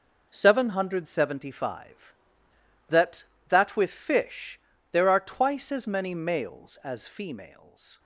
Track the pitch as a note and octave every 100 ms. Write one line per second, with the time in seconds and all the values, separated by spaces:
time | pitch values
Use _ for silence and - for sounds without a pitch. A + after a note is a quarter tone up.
0 | _ _ _ - G3+ G#3+ B3 F#3+ F#3+ F#3
1 | D#3 - C#3+ C#3+ C#3 - A#2+ E2 - -
2 | - _ _ _ _ _ _ _ _ E3
3 | E3+ - - _ _ F3+ G3+ - F#3 -
4 | - C4 - - - - _ _ _ E3+
5 | F#3+ F#3 F#3+ - C4 C#4+ - C#4 A3+ G3
6 | F#3 F3 E3 E3 G2+ B1+ - - C#3 B2
7 | - - G3 A2+ E2+ - - - - -